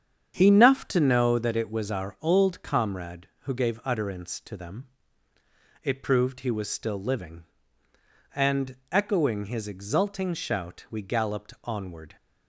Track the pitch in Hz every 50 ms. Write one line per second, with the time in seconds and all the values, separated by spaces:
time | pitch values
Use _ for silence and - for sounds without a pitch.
0 | _ _ _ _ _ _ _ - 185 202 202 202 226 262 269 - - _ - 180
1 | 151 135 127 123 120 120 120 120 113 120 113 113 113 98 107 110 107 98 107 95
2 | 95 101 - _ - 160 180 196 196 190 180 - - - - 127 113 104 98 92
3 | 87 87 87 87 87 _ _ _ _ 135 131 120 127 117 113 113 - 135 123 110
4 | 107 101 95 90 87 - - - _ - - 90 90 85 95 117 131 _ _ _
5 | _ _ _ _ _ _ _ _ _ _ _ _ _ _ _ _ _ 143 131 -
6 | - - 135 123 123 131 127 - - 127 113 107 104 - - - - 113 104 98
7 | 95 117 135 113 90 80 80 85 82 _ _ _ _ _ _ _ _ _ _ _
8 | _ _ _ _ _ _ - 143 139 139 139 139 135 127 127 _ _ _ - 196
9 | 202 - 214 175 151 127 107 104 104 101 123 113 101 104 95 92 101 101 123 165
10 | 202 196 - - 190 185 170 - - - 113 95 85 87 - - - _ 110 110
11 | 101 92 120 113 110 107 104 104 - - - _ _ 120 113 104 95 92 85 80
12 | 78 76 - _ _ _ _ _ _